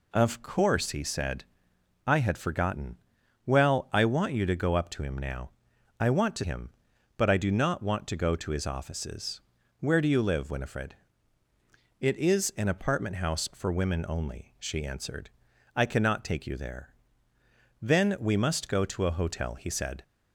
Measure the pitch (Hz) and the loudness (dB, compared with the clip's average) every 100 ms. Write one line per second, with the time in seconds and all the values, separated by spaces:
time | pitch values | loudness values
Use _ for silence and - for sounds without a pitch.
0 | _ 110 117 - - - 196 110 - 73 | _ 2 2 0 -6 2 4 2 0 -6
1 | 73 - 67 65 - _ _ _ _ _ | -6 -4 -4 -6 -12 _ _ _ _ _
2 | - 151 113 80 - 80 90 85 67 58 | 0 2 2 -2 -4 -2 -2 -2 -10 -12
3 | _ _ _ _ - 135 143 131 - 104 | _ _ _ _ 2 4 6 2 0 2
4 | 113 139 196 123 92 87 90 85 85 - | 4 2 0 0 0 2 2 2 -2 -6
5 | 71 67 67 64 62 _ _ _ _ _ | -6 -4 -6 -8 -10 _ _ _ _ _
6 | 117 139 220 - 92 62 60 _ _ _ | 2 2 0 -2 -6 -6 -10 _ _ _
7 | _ - 107 98 98 104 156 175 98 107 | _ 2 4 6 4 2 2 0 -2 -2
8 | - 82 85 82 - 73 71 67 - - | -4 -2 0 0 -2 -4 -4 -6 -8 -10
9 | - - - - _ _ _ _ 131 165 | -10 -10 -10 -12 _ _ _ _ 2 2
10 | 151 135 107 80 67 69 67 67 67 - | 4 4 4 2 0 -6 -6 -8 -10 -14
11 | _ _ _ _ _ _ _ _ _ _ | _ _ _ _ _ _ _ _ _ _
12 | 131 131 160 196 - - 104 90 - 139 | -2 2 2 2 0 -2 -2 0 -2 -2
13 | 110 95 85 80 - - 98 87 92 85 | -2 -4 -2 -2 -6 -4 -2 0 2 0
14 | 80 82 76 62 - _ - 78 71 65 | -2 -2 -4 -6 -16 _ -6 -6 -6 -8
15 | - - - _ _ _ _ - 120 117 | -10 -12 -14 _ _ _ _ 0 2 4
16 | 110 107 - 78 - 67 64 64 - _ | 2 0 -4 -6 -4 -8 -8 -10 -16 _
17 | _ _ _ _ _ _ _ _ 113 165 | _ _ _ _ _ _ _ _ 2 4
18 | 202 202 107 101 127 160 - 98 98 - | 4 2 2 4 4 0 0 0 0 0
19 | 92 82 85 - 62 58 - - 67 69 | 0 2 -2 -2 -6 -6 -8 -6 -6 -8
20 | - _ _ | -16 _ _